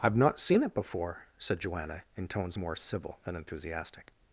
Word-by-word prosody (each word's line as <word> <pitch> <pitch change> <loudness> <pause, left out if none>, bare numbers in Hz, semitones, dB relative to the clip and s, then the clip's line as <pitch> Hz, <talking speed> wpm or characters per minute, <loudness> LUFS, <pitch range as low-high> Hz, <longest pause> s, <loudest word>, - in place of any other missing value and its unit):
"I've 115 -2 +7
not 140 +6 +7
seen 205 +9 +7
it 260 - -1
before," 85 0 -3
said - - 0
Joanna, - - -4 0.2
in 95 - -4
tones 95 -1 -2
more 85 -5 -3
civil - - -4
than 90 - -5
enthusiastic. 80 -3 -7
95 Hz, 180 wpm, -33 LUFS, 85-130 Hz, 0.2 s, I've